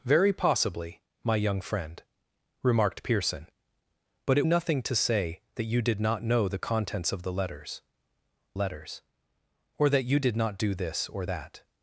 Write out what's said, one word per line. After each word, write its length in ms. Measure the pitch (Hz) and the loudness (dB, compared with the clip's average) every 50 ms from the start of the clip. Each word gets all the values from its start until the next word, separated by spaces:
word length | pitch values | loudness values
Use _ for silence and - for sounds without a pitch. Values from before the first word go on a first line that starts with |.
| _ | _
"Very 300 | 120 139 165 190 202 190 | 4 4 6 6 4 2
possibly, 680 | - - 165 131 - - 104 87 87 85 85 - _ _ _ _ _ _ | 2 2 2 2 2 0 -2 -2 -4 -8 -8 -10 _ _ _ _ _ _
my 120 | 117 113 | 0 2
young 260 | 107 104 104 98 98 | 2 2 2 0 0
friend," 400 | - - - 95 82 80 82 - - _ _ _ _ _ _ _ _ _ _ _ - | -2 -2 -4 -2 -2 -6 -10 -16 -18 _ _ _ _ _ _ _ _ _ _ _ 2
remarked 400 | 127 117 113 107 98 - - - | 4 4 4 4 2 0 -4 -2
Pearson; 440 | - 117 104 - - - 78 80 - _ _ _ _ _ _ _ _ _ _ _ _ _ _ _ | 0 0 0 0 -2 -6 -6 -12 -16 _ _ _ _ _ _ _ _ _ _ _ _ _ _ _
"but 140 | - 131 143 | 2 2 4
it 80 | - | 4
nothing 380 | 160 170 170 - - 156 135 | 2 2 2 2 0 -2 -2
to 120 | - - 120 | -2 -2 -2
say 460 | - - - 117 104 90 82 82 - _ _ _ | -2 0 2 2 0 0 -2 -4 -8 _ _ _
that 100 | - 113 | -6 -2
you 160 | 113 113 120 | 0 0 2
did 200 | 113 117 110 101 | 2 2 0 2
not 220 | 107 110 113 92 | 0 0 0 0
know 260 | 117 113 120 120 104 92 | 0 0 2 2 2 0
the 100 | 95 95 | -2 -4
contents 540 | - - 117 110 107 - - 95 82 - | -2 -2 0 0 0 -2 -4 -4 -2 -4
of 100 | - 90 | -4 -4
the 100 | 90 92 | -4 -4
letters 480 | 90 95 95 87 73 71 - - - - _ _ _ _ _ _ _ _ _ _ _ _ _ _ _ | -2 -2 -2 -4 -6 -10 -12 -14 -14 -14 _ _ _ _ _ _ _ _ _ _ _ _ _ _ _
letters, 460 | 101 101 95 90 76 76 - - - _ _ _ _ _ _ _ _ _ _ _ _ _ _ _ | -4 -4 -4 -4 -8 -12 -14 -16 -16 _ _ _ _ _ _ _ _ _ _ _ _ _ _ _
or 140 | - 147 143 | 0 2 4
that 140 | 135 135 127 | 4 2 2
you 140 | 123 135 143 | 2 0 2
did 160 | 131 127 104 | 2 2 2
not 220 | 113 113 110 98 | 2 -2 -2 -2
do 160 | - 110 104 | 0 0 0
this 360 | 98 90 92 82 80 - - - | 0 0 -2 -4 -4 -6 -8 -6
or 180 | - 101 92 | -4 -4 -4
that. 400 | 90 90 80 71 - - - _ _ _ _ | -2 -4 -6 -6 -10 -16 -20 _ _ _ _